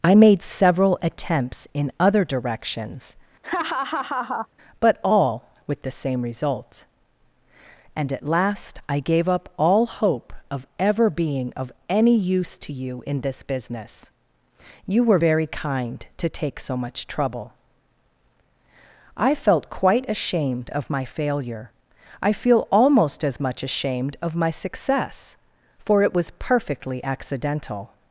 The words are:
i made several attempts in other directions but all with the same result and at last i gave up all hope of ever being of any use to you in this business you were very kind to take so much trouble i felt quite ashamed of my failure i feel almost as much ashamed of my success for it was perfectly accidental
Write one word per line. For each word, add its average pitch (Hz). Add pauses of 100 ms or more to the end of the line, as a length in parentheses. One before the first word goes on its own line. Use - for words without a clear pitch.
i 180
made 214
several 185
attempts -
in 143
other 196
directions 120 (1600)
but -
all 156 (140)
with -
the 131
same 127
result 120 (1080)
and 131
at -
last 185 (100)
i 143
gave 165
up 180
all 196
hope - (160)
of 131 (140)
ever 208
being 139
of 127 (160)
any 226
use 185
to -
you 127
in 143
this 135
business 120 (760)
you 214
were 226
very 160
kind 131 (140)
to 165
take -
so 131
much 123
trouble 123 (1600)
i 262
felt 190
quite 214
ashamed 139
of -
my 135
failure 127 (500)
i 208
feel 240
almost 220
as 139
much 131
ashamed 131
of 165
my 165
success - (460)
for 202
it -
was 175
perfectly 131
accidental 135 (180)